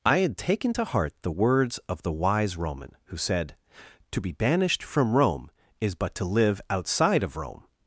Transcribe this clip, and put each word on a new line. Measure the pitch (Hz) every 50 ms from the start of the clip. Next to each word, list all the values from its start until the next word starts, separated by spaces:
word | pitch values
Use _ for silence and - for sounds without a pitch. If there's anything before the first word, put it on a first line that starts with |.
| _
I | 110 135 180
had | 190 156 101
taken | - - - 196 - - 240 233
to | - 226
heart | - - 110 80 71 - _ -
the | 90
words | 78 87 104 120 131 135 131 120 - - _ -
of | 90 - -
the | 90
wise | 80 78 85 95 104 107 107 101 90
Roman | 82 85 80 71 67 69 - - _ _
who | _ -
said, | 82 - - 95 87 80 71 - _ _ _ _ - - - - _ _ _
"To | - 113
be | 92 92
banished | 78 _ 107 123 160 185 190 180 - - -
from | - - 151 131 110 110
Rome | 139 143 104 73 65 62 69 _ _ _ _ _ _
is | 110 104 87
but | _ 95 82 -
to | - 101
live | 90 98 113 113 104 101 - - _
outside | 101 92 87 - - - 156 190 208 147 101
of | 78 71
Rome." | 78 78 - - - _ _ _ _ _